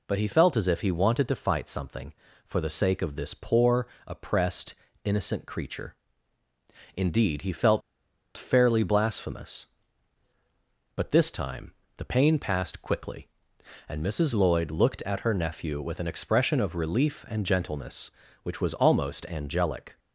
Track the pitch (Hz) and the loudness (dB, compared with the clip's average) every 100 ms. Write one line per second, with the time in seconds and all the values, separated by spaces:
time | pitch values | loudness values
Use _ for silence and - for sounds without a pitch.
0 | - 101 107 160 175 120 90 82 101 85 | -2 -2 2 4 4 4 2 2 0 2
1 | 101 123 131 131 - 78 - - 69 - | 2 2 0 -2 0 -2 -4 -8 -8 -10
2 | 73 - _ _ _ 92 78 - 95 95 | -12 -16 _ _ _ -4 -2 0 0 2
3 | 80 71 71 - - 117 120 123 120 - | -2 -4 -8 -10 0 2 4 2 -2 -14
4 | - 82 - 101 90 - - - _ _ | -14 -14 -2 0 0 -2 -8 -12 _ _
5 | 104 104 - 104 - - 69 - 50 _ | -2 -2 0 -4 -6 -8 -8 -10 -12 _
6 | _ _ _ _ _ _ _ - - - | _ _ _ _ _ _ _ -20 -14 -2
7 | 92 82 104 76 90 85 113 107 _ _ | 0 4 2 0 -4 2 2 2 _ _
8 | _ _ _ - - 127 123 113 98 104 | _ _ _ -20 2 4 6 4 4 2
9 | 110 - - 76 - - - _ _ _ | 2 -2 -8 -10 -10 -12 -14 _ _ _
10 | _ _ _ _ _ _ _ _ _ - | _ _ _ _ _ _ _ _ _ -4
11 | - 160 - - 67 64 - _ _ - | 2 2 2 -2 -6 -6 -14 _ _ -12
12 | - 123 147 160 - 92 90 - - 95 | -2 2 4 2 0 0 -2 -6 -4 -4
13 | - - - _ _ _ - - - 76 | -4 -12 -16 _ _ _ -20 -20 -8 -4
14 | 85 - 160 113 92 85 82 80 123 - | -2 0 2 4 4 4 0 2 2 2
15 | - 101 117 101 80 - 80 73 76 85 | -6 -2 -2 0 -2 -4 -6 -4 -6 -4
16 | 85 - - 110 127 143 98 87 80 98 | -4 -4 0 0 2 0 0 -2 0 0
17 | 147 - - 110 95 92 85 76 62 - | 0 -4 -6 -4 2 0 0 -6 -4 -6
18 | - _ - _ 90 - 85 - 139 117 | -6 _ -20 _ -8 -2 -2 2 2 4
19 | 69 - - 82 71 87 85 64 - - | 0 -6 -6 -6 -2 0 0 -2 -12 -20
20 | _ | _